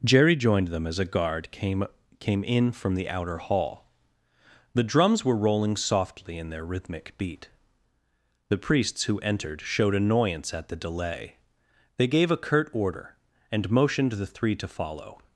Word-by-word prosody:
Jerry 135 +7 +8
joined 105 - +3
them 80 -1 -4
as 80 +2 -4
a 95 - +1
guard 80 -1 -2
came 100 -1 -2 0.3
came 100 -3 -1
in 120 +2 +3
from 95 -5 -3
the 95 0 -3
outer 85 -1 -4
hall. - - -2 0.9
The 120 - +3
drums 170 - +4
were 125 -2 +4
rolling 105 0 +2
softly 95 -4 -1
in 80 -1 -9
their 80 0 -9
rhythmic 90 -2 -9
beat. 95 -5 -8 1.0
The - - +2
priests - - +1
who 105 -2 -1
entered 100 -8 -3
showed 100 0 +1
annoyance 100 -6 +1
at 80 -1 -9
the - - -6
delay; 85 +1 -6 0.6
they 125 - +4
gave 165 +6 +4
a 170 - +4
curt 150 +1 +1
order, 100 -6 -4 0.4
and 105 -3 -1
motioned 130 +1 +3
the 100 -2 -4
three 105 +2 -2
to - - -7
follow. 75 -1 -9
100 Hz, 165 wpm, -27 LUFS, 85-120 Hz, 1.0 s, Jerry